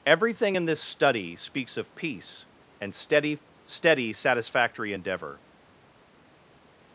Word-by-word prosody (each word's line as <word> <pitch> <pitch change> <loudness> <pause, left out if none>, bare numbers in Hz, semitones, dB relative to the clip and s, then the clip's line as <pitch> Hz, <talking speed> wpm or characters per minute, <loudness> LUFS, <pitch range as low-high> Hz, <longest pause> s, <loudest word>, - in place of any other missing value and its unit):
Everything 210 +2 +4
in 180 - +1
this 160 -2 0
study 100 -11 +1
speaks 125 +6 -7
of - - -8
peace - - -8 0.3
and 100 -1 -8
steady 150 0 +2 0.3
steady, 130 -10 +3
satisfactory 105 -1 +1
endeavor. 95 -3 -7
145 Hz, 105 wpm, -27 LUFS, 105-165 Hz, 0.3 s, Everything